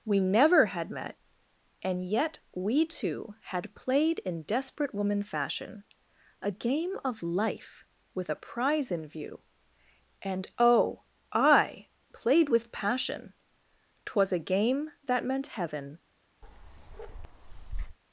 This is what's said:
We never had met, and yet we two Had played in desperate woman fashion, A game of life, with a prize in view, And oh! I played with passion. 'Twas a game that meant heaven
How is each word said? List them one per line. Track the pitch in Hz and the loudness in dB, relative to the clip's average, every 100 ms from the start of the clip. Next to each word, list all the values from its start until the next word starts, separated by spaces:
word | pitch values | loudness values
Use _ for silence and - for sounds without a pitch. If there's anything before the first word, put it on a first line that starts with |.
We | - 202 | 2 2
never | 190 202 311 339 202 | 4 6 6 6 4
had | 185 170 | 0 -6
met, | 139 - - _ _ _ _ _ _ | -6 -8 -10 _ _ _ _ _ _
and | 190 180 | -4 -2
yet | 180 214 311 - _ | 0 0 0 -4 _
we | - 190 269 | -4 0 2
two | 320 - 180 127 - - | 2 0 -2 -4 -8 -14
Had | - 180 180 | -6 -6 -6
played | - - 269 320 330 | -8 0 2 2 0
in | 190 170 | -4 -6
desperate | 156 226 269 - 285 | -2 -2 -2 -4 -4
woman | 208 202 202 | 0 0 0
fashion, | 202 151 139 - - 202 - _ _ _ _ _ | -2 -4 -4 -4 -8 -12 -18 _ _ _ _ _
A | 202 | -6
game | 202 240 285 349 392 | -2 -2 0 -2 -4
of | 262 226 | -4 -4
life, | 170 175 214 - - - - _ _ | -2 0 -2 -4 -12 -20 -20 _ _
with | - 180 | -6 -4
a | |
prize | 151 - - 262 311 254 | -6 -6 -2 0 0 -2
in | 165 151 | -4 -6
view, | 160 139 - _ _ _ _ _ _ _ _ | -10 -10 -12 _ _ _ _ _ _ _ _
And | 196 190 185 - | -6 -4 -6 4
oh! | 240 240 190 - _ _ _ | 6 6 2 -2 _ _ _
I | 226 277 254 - - - _ _ | 2 6 6 4 -8 -20 _ _
played | - 226 320 302 | -4 4 4 6
with | 233 - | 2 0
passion. | - 202 254 - - - _ _ _ _ _ _ _ | -4 -2 0 -2 -6 -10 _ _ _ _ _ _ _
'Twas | - 202 196 | -2 2 4
a | 180 156 | 2 0
game | 190 226 269 311 _ | 2 2 0 -4 _
that | - 247 | -2 -2
meant | 247 269 269 | 0 -2 -4
heaven | - 170 147 139 151 _ _ _ _ - - - - - - - - - - - - - - - - _ | -4 -4 -4 -8 -14 _ _ _ _ -20 -20 -20 -20 -18 -14 -14 -12 -14 -16 -16 -14 -6 -4 -4 -10 _